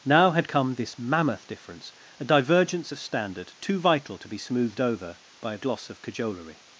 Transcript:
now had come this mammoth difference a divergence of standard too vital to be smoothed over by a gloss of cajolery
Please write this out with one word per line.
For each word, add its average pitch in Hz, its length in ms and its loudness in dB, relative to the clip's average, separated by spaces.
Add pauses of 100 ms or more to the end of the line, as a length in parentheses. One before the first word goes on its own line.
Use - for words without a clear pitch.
now 165 280 8
had 156 180 0
come 131 280 0
this 117 220 -6
mammoth 131 520 -2
difference 90 440 -14 (280)
a 147 40 -8
divergence 156 720 2
of 139 60 -10
standard 95 640 -6
too 196 200 -2
vital 147 380 2
to - 100 -18
be 104 100 -8
smoothed 123 420 -2
over 101 380 -2 (220)
by 110 140 -8
a 104 40 -10
gloss 120 300 -4
of - 140 -14
cajolery 92 580 -8 (200)